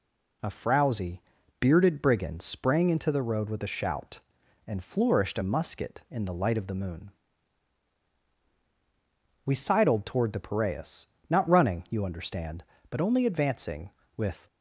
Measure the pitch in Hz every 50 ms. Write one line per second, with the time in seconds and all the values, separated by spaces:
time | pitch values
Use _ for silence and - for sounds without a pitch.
0 | _ _ _ _ _ _ _ _ - 104 - - - 120 127 143 143 139 120 104
1 | 95 87 90 - _ _ _ _ _ _ _ _ - 127 151 175 180 185 156 139
2 | - 139 120 95 87 78 80 85 - - - - - 127 139 165 175 180 165 156
3 | - 160 143 139 127 117 110 107 107 107 110 104 104 98 - - 104 92 78 67
4 | - _ - - _ _ _ _ _ _ _ _ _ - 107 92 - - - 190
5 | 226 254 185 110 98 - - - 98 95 110 151 170 - - - - - _ -
6 | _ _ 156 120 104 90 90 85 95 110 117 110 95 95 95 95 98 92 85 80
7 | 92 101 _ _ _ _ _ _ _ _ _ _ _ _ _ _ _ _ _ _
8 | _ _ _ _ _ _ _ _ _ _ _ _ _ _ _ _ _ _ _ _
9 | _ _ _ _ _ _ _ _ _ 139 139 - - - 190 208 220 165 117 107
10 | - - - 127 120 110 - 101 - - 104 107 110 98 78 73 80 - - -
11 | - _ _ _ _ _ 160 185 - 160 175 180 156 107 87 85 - - 117 107
12 | 101 92 82 87 - - - 90 82 80 78 90 - _ _ _ _ - - 117
13 | 165 214 247 254 247 233 175 156 147 139 131 - - - 78 76 82 - _ _
14 | _ _ _ - 110 98 - - - _ _ _